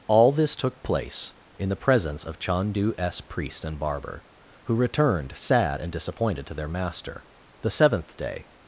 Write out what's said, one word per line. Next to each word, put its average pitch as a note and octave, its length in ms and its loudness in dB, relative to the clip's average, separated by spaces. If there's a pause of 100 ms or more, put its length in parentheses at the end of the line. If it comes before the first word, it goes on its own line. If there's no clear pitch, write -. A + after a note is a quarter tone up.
All A2+ 240 8
this D3+ 240 0
took - 280 -4
place - 500 -4 (240)
in G2 120 -2
the G2 60 0
presence E2+ 500 2
of D#2+ 140 -10
Chandu G2+ 580 0
s F2 240 -2
priest - 420 -6
and D#2 140 -6
barber, D2 480 -6 (380)
who A#2 120 0
returned A#2 640 0
sad F#2 440 2
and F2 120 -6
disappointed E2+ 560 -4
to D#2+ 80 -12
their D2+ 140 -6
master. - 580 -6 (360)
The A2 80 0
seventh B2 440 2
day - 340 -8 (180)